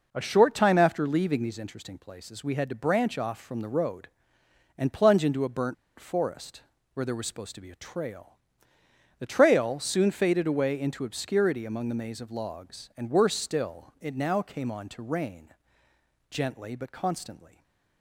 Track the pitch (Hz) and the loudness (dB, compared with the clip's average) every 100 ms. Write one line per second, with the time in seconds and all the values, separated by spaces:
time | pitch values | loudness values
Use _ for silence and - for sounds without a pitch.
0 | _ 127 - 196 247 - 208 180 170 - | _ -8 2 6 6 8 6 8 6 4
1 | 147 156 185 139 117 110 107 - - 95 | 0 0 0 0 -2 -6 -12 -12 -14 -14
2 | - 92 - 113 143 139 135 123 143 202 | -14 -16 -16 -10 -4 -4 -4 -2 0 2
3 | 247 - 113 117 - 120 107 139 151 92 | 0 -2 -6 -6 -8 -8 -2 -2 -2 -6
4 | - _ _ _ _ _ _ - 135 - | -16 _ _ _ _ _ _ -4 -4 6
5 | 214 202 151 135 131 123 123 127 _ - | 6 8 4 0 -4 -2 -4 -6 _ -20
6 | - 180 135 - - - _ _ _ - | -6 -2 -2 -4 -18 -20 _ _ _ -6
7 | 127 117 113 - 98 - 92 90 - 175 | -4 -4 -8 -10 -14 -14 -18 -18 -12 -8
8 | 143 92 - _ _ _ _ _ _ _ | -8 -10 -20 _ _ _ _ _ _ _
9 | _ _ - - 311 190 117 143 - 190 | _ _ -4 6 8 8 4 -6 -2 2
10 | 196 - 190 175 160 143 135 143 139 - | 2 4 2 2 2 2 0 0 -2 -2
11 | 127 - - 202 202 131 110 110 120 117 | -8 -8 -2 2 2 0 -6 -4 -2 -4
12 | 113 113 113 113 107 85 92 - - - | -6 -10 -8 -6 -6 -8 -14 -18 -18 -12
13 | 117 160 214 - - 151 104 85 - _ | 0 4 4 2 -4 -2 -4 -8 -20 _
14 | 156 131 147 196 - - 123 107 101 - | -8 -4 0 -2 -2 -6 -6 -6 -10 -12
15 | 117 165 131 87 78 _ _ _ _ _ | -6 -4 -4 -10 -20 _ _ _ _ _
16 | _ _ _ - 135 107 104 123 131 - | _ _ _ -4 -4 -6 -12 -10 -12 -4
17 | 185 170 - - 82 _ _ _ _ _ | -4 -4 -10 -16 -20 _ _ _ _ _